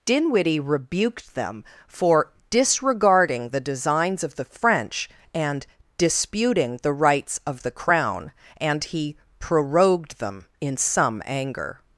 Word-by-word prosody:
Dinwiddie 220 Hz, -, +2 dB
rebuked 150 Hz, -, -3 dB
them 110 Hz, -4 st, -6 dB, 0.2 s
for 165 Hz, -4 st, +2 dB, 0.2 s
"disregarding 215 Hz, -, +4 dB
the 140 Hz, -, -2 dB
designs 150 Hz, +7 st, -1 dB
of 155 Hz, -5 st, -6 dB
the 135 Hz, -, -7 dB
French, 230 Hz, -, 0 dB, 0.2 s
and 145 Hz, -4 st, -3 dB, 0.3 s
disputing 175 Hz, -, +1 dB
the 145 Hz, 0 st, +1 dB
rights 145 Hz, -1 st, +2 dB
of 140 Hz, -4 st, -7 dB
the 125 Hz, -, -4 dB
Crown"; -, -, 0 dB, 0.3 s
and 150 Hz, -1 st, -1 dB
he 150 Hz, -3 st, -5 dB, 0.2 s
"prorogued 165 Hz, -1 st, +2 dB
them 100 Hz, -3 st, -8 dB, 0.2 s
in 140 Hz, -3 st, -4 dB
some 110 Hz, -4 st, +2 dB
anger." 135 Hz, 0 st, -6 dB
150 Hz, 120 wpm, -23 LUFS, 135-185 Hz, 0.3 s, disregarding